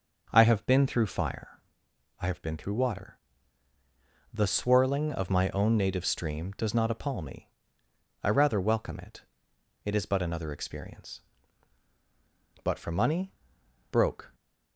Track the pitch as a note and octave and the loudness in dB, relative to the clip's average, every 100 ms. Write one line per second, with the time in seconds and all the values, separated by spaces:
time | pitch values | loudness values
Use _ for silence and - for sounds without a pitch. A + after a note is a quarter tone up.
0 | _ _ _ A2+ A2+ A2 - C3 C#3 A#2+ | _ _ _ 6 6 4 4 2 4 2
1 | A2 - D2+ - - - _ _ _ _ | 0 0 -2 -4 -14 -20 _ _ _ _
2 | _ _ F#2 E2+ D#2+ D#2 - G#2 B2+ G2+ | _ _ -4 -4 -6 -6 -4 -2 -2 -4
3 | - - _ _ _ _ _ _ _ _ | -12 -20 _ _ _ _ _ _ _ _
4 | _ _ _ - G2+ - B2 B2+ C3 C#3 | _ _ _ 0 2 2 4 4 4 0
5 | D3+ - F#2 F#2 F#2+ G2 G#2+ A2+ F#2+ F#2 | -2 -2 0 2 2 2 2 2 2 -2
6 | - - D#2+ D2+ F2 - A2 A#2 A2+ A2+ | -4 -4 -4 -4 -6 -4 -2 0 -2 -2
7 | C#3+ A#2+ D2 C2 _ _ _ _ _ _ | -4 -6 -8 -12 _ _ _ _ _ _
8 | _ _ - A2+ D3 G#2+ F#2+ A2 - - | _ _ 0 2 2 2 0 -2 -4 -10
9 | A2 - _ _ _ _ _ _ G#2 G2+ | -12 -18 _ _ _ _ _ _ -2 -2
10 | - F#2+ F2 E2 D#2+ D2 - D2+ - - | 0 -2 0 -4 -6 -6 -8 -8 -10 -14
11 | - - _ _ _ _ _ _ _ _ | -18 -18 _ _ _ _ _ _ _ _
12 | _ _ _ _ _ _ - F2 - E2+ | _ _ _ _ _ _ -4 -2 -4 0
13 | B2 E3+ F#3+ _ _ _ _ _ _ A#2+ | 0 0 -4 _ _ _ _ _ _ 2
14 | F#2 - - _ _ _ _ | 2 -2 -20 _ _ _ _